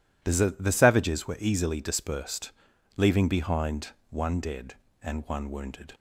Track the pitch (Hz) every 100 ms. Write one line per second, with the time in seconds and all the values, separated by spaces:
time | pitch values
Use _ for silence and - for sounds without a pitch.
0 | _ _ - 85 98 85 98 - 123 113
1 | 87 78 - 82 104 95 85 78 69 -
2 | - 71 67 - - _ _ _ _ -
3 | 101 95 92 92 78 80 78 76 - _
4 | _ 78 80 87 80 65 65 - _ _
5 | 82 76 73 76 69 71 69 - 69 -